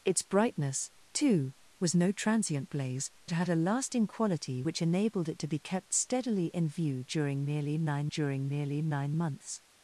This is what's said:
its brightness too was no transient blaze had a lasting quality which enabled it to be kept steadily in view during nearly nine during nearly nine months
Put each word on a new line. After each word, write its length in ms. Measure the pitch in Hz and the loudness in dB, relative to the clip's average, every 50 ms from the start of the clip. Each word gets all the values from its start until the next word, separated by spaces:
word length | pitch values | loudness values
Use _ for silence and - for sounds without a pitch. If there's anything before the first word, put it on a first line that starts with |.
| _ | _
its 200 | 196 175 - - | 2 2 2 0
brightness 640 | - - 196 220 - - - 143 139 135 - - - - - - - - | 2 2 4 4 4 0 -2 -2 -2 -2 -4 -6 -8 -12 -20 -20 -8 -4
too 400 | - 302 285 208 160 135 131 - - - - - - | 2 4 4 4 4 2 0 -6 -12 -20 -20 -6 -2
was 140 | 190 160 - | -2 2 4
no 180 | 175 175 190 | 4 4 4
transient 580 | 208 - - 214 220 226 202 - 156 139 131 - | 0 0 0 2 2 2 2 0 -2 -2 -4 -4
blaze 420 | - 143 135 127 127 131 - - - - - - | -4 -4 -2 -2 -4 -4 -6 -8 -10 -16 -6 -4
had 180 | 170 165 180 180 | 0 0 2 2
a 80 | 170 | 2
lasting 500 | 160 160 185 220 262 262 - - 247 214 | 2 2 2 2 0 -2 -2 0 0 0
quality 560 | - - - 226 208 175 151 - - 131 127 | 0 0 -2 0 0 0 -2 -2 -4 -4 -2
which 220 | 127 160 156 - | -2 -4 -2 0
enabled 480 | 170 165 170 185 208 226 - 196 160 160 | 2 2 2 2 2 2 0 0 -2 -2
it 80 | - | -4
to 100 | - - | -4 -4
be 120 | 147 160 147 | -4 -4 -4
kept 340 | - - 190 185 - - - | -4 -4 -6 -6 -4 -2 -2
steadily 540 | - - - 254 254 247 254 214 196 170 | -2 0 0 -2 -2 0 0 0 0 0
in 200 | 160 - 175 165 | 0 0 0 -2
view 360 | 156 - - 165 147 135 127 127 | 0 0 0 0 0 0 -2 -6
during 420 | - - 160 147 143 139 139 143 | -4 -2 0 0 0 0 -2 -2
nearly 320 | 143 147 151 143 143 151 | -2 -2 -2 -2 -2 -2
nine 340 | 160 165 156 143 143 147 | 0 0 0 0 0 -2
during 440 | 151 - - 151 143 139 135 135 139 | -2 -2 -2 -2 0 0 -2 -2 -2
nearly 320 | 143 147 147 139 143 147 | -2 -2 -2 -2 -2 -2
nine 340 | 160 156 147 139 139 143 151 | 0 0 0 0 0 0 0
months 460 | 160 170 160 139 - - - - - - _ _ _ | 0 0 -2 -4 -6 -10 -12 -14 -14 -14 _ _ _